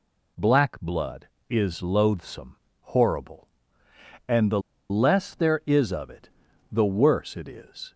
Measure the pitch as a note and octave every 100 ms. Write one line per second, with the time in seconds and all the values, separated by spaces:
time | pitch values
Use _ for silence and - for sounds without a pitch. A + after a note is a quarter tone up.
0 | _ _ _ - G#2 C3 C#3+ - E2 F2
1 | C#2 B1 - _ _ A#2 G2 E2+ F2+ G2
2 | G#2+ G2 - - C2 - _ _ - B2+
3 | A2+ D#2 C2+ D2 _ _ _ _ _ _
4 | - - - A#2 G#2 G2+ - _ _ G2+
5 | B2+ F#3+ - - D#3+ D#3 - D3 A2 E2
6 | C2 B1 - _ _ _ _ A2 G#2 G2
7 | D3 G#2+ - - C#3 - - - -